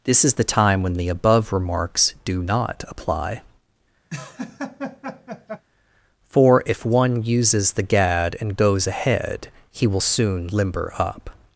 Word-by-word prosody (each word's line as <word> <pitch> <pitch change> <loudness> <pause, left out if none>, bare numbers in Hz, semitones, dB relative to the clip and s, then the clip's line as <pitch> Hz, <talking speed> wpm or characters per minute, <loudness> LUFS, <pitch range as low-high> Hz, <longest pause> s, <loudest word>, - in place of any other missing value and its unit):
This 125 +2 +6
is 140 - +5
the 120 - 0
time 105 -4 +2
when 90 -1 -3
the 90 0 -4
above 110 +5 +2
remarks 90 -3 +1
do 90 -1 -4
not 110 +7 -3
apply; - - -6 2.9
for 130 -2 +5
if - - -4
one 120 0 +1
uses 115 -4 +2
the 110 - -3
gad 90 -4 +1
and 105 -4 -6
goes 100 -2 +2
ahead - - -3 0.2
he - - -2
will 95 -4 0
soon 95 -6 0
limber 95 -4 -3
up. - - -5
100 Hz, 130 wpm, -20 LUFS, 90-115 Hz, 2.9 s, This